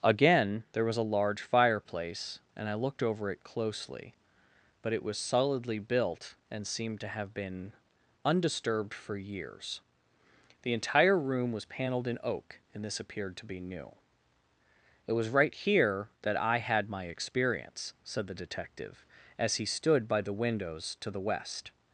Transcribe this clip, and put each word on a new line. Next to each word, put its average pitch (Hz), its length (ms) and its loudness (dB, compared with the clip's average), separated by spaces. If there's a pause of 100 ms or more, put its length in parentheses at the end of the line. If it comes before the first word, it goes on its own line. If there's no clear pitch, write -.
Again 113 600 6 (100)
there 113 120 2
was 113 120 0
a 110 160 0
large 104 280 2
fireplace, 104 960 2 (180)
and 107 100 -6
I 104 60 -2
looked 127 300 -2
over 107 260 0
it - 140 -6
closely; - 720 -6 (640)
but 113 120 0
it 107 100 -2
was 104 120 -4
solidly 123 600 0
built 104 560 0 (160)
and 107 160 -6
seemed 110 360 -4
to 110 60 -8
have 101 280 -8
been 95 380 -6 (500)
undisturbed 135 680 0
for - 240 -8
years. 92 640 -10 (800)
The 123 100 0
entire 165 460 6
room 131 340 0
was 107 140 -4
paneled 127 420 -2
in 120 160 0
oak, - 360 -4 (140)
and 104 80 -8
this 104 160 -6
appeared 98 380 -8
to - 100 -14
be 95 140 -8
new. 90 320 -10 (1120)
"It 113 60 -2
was 113 160 2
right 139 260 4
here 110 540 2 (140)
that 104 180 0
I 117 200 2
had 113 280 0
my 95 160 -6
experience," 95 880 -4 (100)
said - 240 -6
the 90 140 -10
detective, - 640 -10 (340)
as 113 180 0
he 110 100 -4
stood 131 420 2
by 107 140 2
the 98 100 -6
windows 98 680 -2
to 113 80 -6
the 98 100 -6
west. - 520 -4 (220)